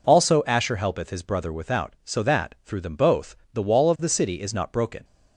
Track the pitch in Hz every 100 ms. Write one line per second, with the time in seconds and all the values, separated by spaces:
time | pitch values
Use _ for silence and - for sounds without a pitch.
0 | - 165 - 156 135 117 - 107 101 87
1 | 85 92 - 95 82 80 80 123 76 _
2 | - - 107 143 73 - - 101 85 76
3 | 147 101 - - _ 117 101 117 160 160
4 | 160 - 127 87 98 104 82 117 117 -
5 | - _ _